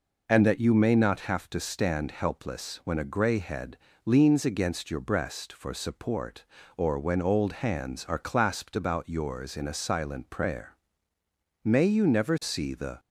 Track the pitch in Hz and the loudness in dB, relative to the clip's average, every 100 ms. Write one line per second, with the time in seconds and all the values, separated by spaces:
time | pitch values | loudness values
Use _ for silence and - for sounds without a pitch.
0 | _ _ - 110 107 104 117 110 110 117 | _ _ 4 6 6 4 4 4 6 6
1 | 107 90 - 92 - 87 - - 98 76 | 4 2 -2 -4 -4 -8 -8 -2 -2 0
2 | 73 - 85 71 - 64 - - - 80 | -4 -2 -4 -4 -10 -10 -12 -10 -4 -4
3 | 71 98 113 113 85 67 64 - _ _ | -4 -2 0 0 -4 -10 -10 -16 _ _
4 | - 127 151 147 139 98 90 82 - 78 | 2 6 8 6 2 0 -2 -2 -6 -6
5 | 65 101 67 - - - 71 65 - - | -2 -2 -2 -10 -16 -12 -10 -8 -8 -8
6 | - 107 58 - _ - - - 82 71 | -6 -6 -6 -14 _ -20 -18 -2 0 0
7 | 78 90 87 104 104 - 123 78 65 65 | 0 0 2 2 0 -2 -2 -2 -6 -10
8 | - 82 - 127 107 - - 107 87 85 | -6 -6 -2 0 0 -2 -8 -4 -2 -4
9 | - 82 73 64 65 - 73 76 - 87 | -4 -4 -4 -6 -10 -8 -6 -6 -4 -4
10 | 73 69 - - 113 64 - _ _ _ | -4 -8 -12 -4 -4 -4 -12 _ _ _
11 | _ _ _ _ _ _ 107 123 180 214 | _ _ _ _ _ _ 2 4 4 4
12 | 196 110 113 160 - - 69 65 69 62 | 4 4 2 -2 -2 -6 -6 -6 -8 -10
13 | _ | _